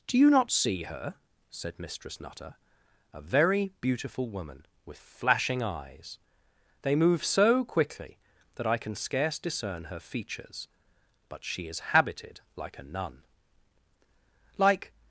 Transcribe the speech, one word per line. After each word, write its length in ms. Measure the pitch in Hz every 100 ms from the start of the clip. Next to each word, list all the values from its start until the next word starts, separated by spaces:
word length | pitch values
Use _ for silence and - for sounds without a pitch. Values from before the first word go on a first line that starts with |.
| -
"Do 100 | 247
you 120 | 294
not 200 | 285 240
see 320 | - 120 92
her?" 320 | 80 67 104 - _ _ _
said 260 | - 85 -
Mistress 420 | 85 - 78 -
Nutter; 360 | 76 - 78 - _ _ _ _ _
"a 80 | 80
very 520 | 78 131 170 202 196 _
beautiful 460 | 127 123 135 - 123
woman 380 | 98 78 67 - _
with 140 | - 73
flashing 640 | - - 123 120 - 127
eyes: 560 | 113 80 67 65 - - _ _ _ _ _ _
they 140 | 139
move 280 | 147 170 175
so 400 | - - 214 254
quickly, 540 | 254 165 156 - 71 - _ _ _
that 100 | -
I 120 | 110 117
can 180 | 117
scarce 420 | 107 - 131 156 151
discern 560 | 170 - 104 87 82
her 60 | 85
features; 680 | - - - - - - - _ _ _ _ _ _
but 140 | -
she 240 | - - 82
is 260 | 82 -
habited 480 | 160 131 - - - _
like 240 | - 78 -
a 40 |
nun." 380 | 67 92 87 65 _ _ _ _ _ _ _ _ _ _ _ _ _ -
"Like 340 | 196 196 - _ _